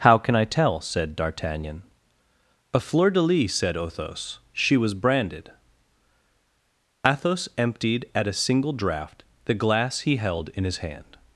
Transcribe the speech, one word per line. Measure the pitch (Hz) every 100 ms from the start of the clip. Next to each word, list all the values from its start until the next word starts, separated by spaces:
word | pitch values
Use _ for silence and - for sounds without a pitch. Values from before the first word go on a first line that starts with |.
"How | 123 113
can | -
I | 117
tell?" | 110 - 151 78
said | - 90 80
D'Artagnan. | 78 80 - 80 78 76 78 - _ _ _ _ _ _ _ _
"A | 127
fleur | - 156 190
de | 185
lis," | 165 175 107
said | - 92 82
Athos. | 85 - 80 82 - - _
"She | - -
was | 139 113
branded." | 98 123 135 101 80 - - _ _ _ _ _ _ _ _ _ _ _ _ _ _
Athos | 131 139 175 180 -
emptied | - 120 113 113 120 -
at | 113 104
a |
single | 95 - 131 143
draught | 135 98 78 76 - _ _
the | -
glass | 107 110 110 123 -
he | -
held | 135 107 85 80
in | -
his | 92 87
hand. | 85 71 - - _